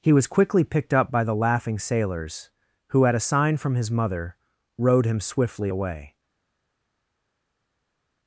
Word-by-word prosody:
He 155 - +5
was 140 -4 +6
quickly 195 - +3
picked 150 -2 -2
up 130 -1 +3
by 120 -1 +1
the 110 -1 -2
laughing 115 0 0
sailors, 95 -8 -4 0.4
who 135 -1 +4
at 120 - +4
a 120 - 0
sign 145 +6 +1
from 140 -2 -3
his 120 -2 -2
mother 90 -7 -3 0.4
rowed 125 +1 +3
him 115 -1 -1
swiftly 105 0 -3
away. 90 -6 -6
115 Hz, 145 wpm, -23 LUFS, 100-130 Hz, 0.4 s, was